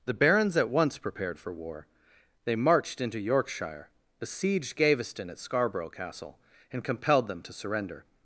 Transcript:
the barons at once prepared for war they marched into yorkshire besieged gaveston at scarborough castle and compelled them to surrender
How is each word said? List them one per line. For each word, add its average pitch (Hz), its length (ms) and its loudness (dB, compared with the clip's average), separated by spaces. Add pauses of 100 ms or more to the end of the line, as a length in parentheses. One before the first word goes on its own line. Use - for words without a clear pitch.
the 127 80 -2
barons 170 440 4
at 123 120 4
once 143 280 2
prepared 90 420 -6
for 92 140 -8
war 80 340 -10 (580)
they 117 100 2
marched 143 460 2
into 113 180 -4
yorkshire 98 720 -2 (300)
besieged 180 560 -2
gaveston 127 540 2
at 85 100 -12
scarborough 101 500 -2
castle 82 500 -10 (320)
and 127 120 -6
compelled 131 440 2
them 90 160 -6
to - 100 -16
surrender 101 520 -6 (200)